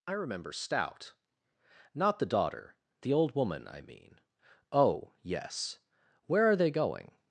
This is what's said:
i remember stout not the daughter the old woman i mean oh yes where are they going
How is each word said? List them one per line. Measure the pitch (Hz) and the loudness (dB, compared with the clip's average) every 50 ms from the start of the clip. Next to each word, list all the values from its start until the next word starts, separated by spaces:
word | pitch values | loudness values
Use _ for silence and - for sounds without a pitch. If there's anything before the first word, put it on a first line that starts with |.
| _ | _
i | - 190 | -6 -6
remember | 208 190 135 101 90 82 - | -6 -4 -4 -6 -6 -8 -10
stout | - - - - 151 123 85 - - - - - - _ _ _ _ _ _ _ _ _ _ _ - - - _ _ | -10 -10 -6 -2 0 0 0 -2 -6 -14 -20 -20 -20 _ _ _ _ _ _ _ _ _ _ _ -20 -20 -20 _ _
not | 139 185 208 202 - | 0 2 2 2 0
the | 135 | 0
daughter | 90 - 101 87 76 - 55 50 - _ _ _ _ _ _ | 2 2 2 2 0 -2 -8 -16 -18 _ _ _ _ _ _
the | - 127 139 | -2 0 2
old | 156 165 147 - | 2 2 2 2
woman | 139 131 98 80 69 58 | 0 0 0 -2 -6 -8
i | 50 - 73 | -12 -16 -16
mean | - - 58 50 - - - _ _ _ _ _ _ _ - _ _ _ | -16 -16 -20 -20 -20 -20 -20 _ _ _ _ _ _ _ -20 _ _ _
oh | - 143 139 107 78 - - - _ _ | 2 4 4 4 4 0 -6 -12 _ _
yes | _ 87 87 76 - - - - - - - _ _ _ _ _ _ _ _ _ _ | _ -6 -4 -4 -6 -8 -10 -8 -8 -8 -10 _ _ _ _ _ _ _ _ _ _
where | - 180 208 226 220 | 0 2 4 4 4
are | 208 | 4
they | 180 180 156 | 4 2 2
going | 143 156 147 95 62 50 50 - _ _ _ _ | 2 0 0 0 -2 -6 -12 -18 _ _ _ _